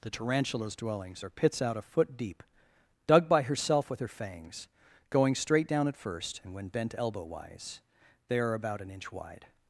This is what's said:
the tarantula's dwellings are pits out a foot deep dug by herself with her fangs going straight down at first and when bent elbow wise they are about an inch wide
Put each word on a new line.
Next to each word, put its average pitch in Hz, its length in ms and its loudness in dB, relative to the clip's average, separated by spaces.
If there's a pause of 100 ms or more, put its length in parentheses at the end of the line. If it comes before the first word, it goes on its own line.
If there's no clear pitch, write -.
the 113 80 -8
tarantula's 120 640 -2
dwellings 98 480 -6
are 95 80 -10
pits - 320 2
out 117 160 -2
a 107 40 -6
foot 151 340 0
deep 107 280 -8 (640)
dug 160 200 10
by 160 140 6
herself 143 480 0
with 123 100 -6
her 123 80 -4
fangs 87 600 -12 (420)
going 135 260 6
straight 156 340 2
down 147 200 2
at 139 100 -4
first - 460 -8
and 95 100 -12
when 98 140 -8
bent 113 280 -4
elbow 107 280 -4
wise 82 560 -12 (480)
they 123 120 0
are 117 140 0
about 107 280 -4
an 95 80 -12
inch 95 220 -12
wide 82 340 -12 (240)